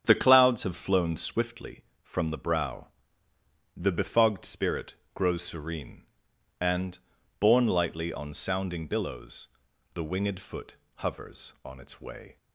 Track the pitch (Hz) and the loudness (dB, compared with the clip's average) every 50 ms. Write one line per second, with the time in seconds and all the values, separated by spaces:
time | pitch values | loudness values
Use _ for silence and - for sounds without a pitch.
0 | _ - 107 - - 131 131 131 127 127 123 107 - 92 85 - - - 98 92 | _ 4 4 6 8 8 8 8 8 6 4 0 -2 -4 -6 -6 -2 2 2 2
1 | 87 82 82 - - - - 117 113 - - - - - 58 - _ _ _ _ | 2 2 0 0 -2 0 0 -2 -2 -2 -6 -14 -14 -14 -14 -16 _ _ _ _
2 | _ _ - 90 80 80 78 73 65 82 82 80 73 65 58 50 50 _ _ _ | _ _ -2 -2 0 0 -2 -4 -2 0 0 0 0 -2 -6 -10 -14 _ _ _
3 | _ _ _ _ _ _ _ _ _ _ _ _ _ _ _ - 85 98 87 85 | _ _ _ _ _ _ _ _ _ _ _ _ _ _ _ -2 0 0 0 0
4 | 95 - - 117 113 113 107 95 - - - - 98 90 78 69 - - - _ | -4 0 4 4 4 4 2 -2 -6 -6 -4 -2 -2 -2 -2 -2 -6 -10 -18 _
5 | _ _ _ - 95 90 87 85 - - - 80 76 80 82 78 69 55 52 50 | _ _ _ 0 2 2 2 0 -4 -6 -6 -6 -6 -6 -6 -6 -8 -10 -16 -20
6 | - _ _ _ _ _ _ _ _ _ _ _ 90 90 90 90 92 92 - - | -20 _ _ _ _ _ _ _ _ _ _ _ 0 0 0 0 -2 -4 -8 -12
7 | _ _ _ _ _ _ _ _ - 107 117 127 123 110 95 87 87 76 - 80 | _ _ _ _ _ _ _ _ 6 6 6 6 6 4 4 2 2 2 -2 -4
8 | 82 85 - - 73 73 76 - - - 95 95 95 90 85 82 80 76 104 110 | -4 -4 -4 -6 -8 -6 -4 -4 -2 -2 -2 -2 -2 -4 -4 -6 -4 -4 -2 -2
9 | 95 73 64 62 58 57 - - - _ _ _ _ _ _ _ _ _ _ 87 | -2 -4 -6 -10 -12 -14 -14 -14 -14 _ _ _ _ _ _ _ _ _ _ -6
10 | 80 76 87 95 101 101 95 92 - - - 73 - - - _ _ _ _ - | -4 -4 -2 -2 -2 -2 -4 -6 -10 -10 -10 -10 -10 -10 -20 _ _ _ _ -4
11 | - 92 - - - 50 - - - - - _ _ 65 65 65 64 - - - | -4 -4 -4 -4 -14 -12 -10 -10 -10 -12 -14 _ _ -14 -12 -12 -12 -14 -12 -10
12 | 65 64 58 55 52 - - _ _ _ | -10 -10 -10 -10 -14 -16 -20 _ _ _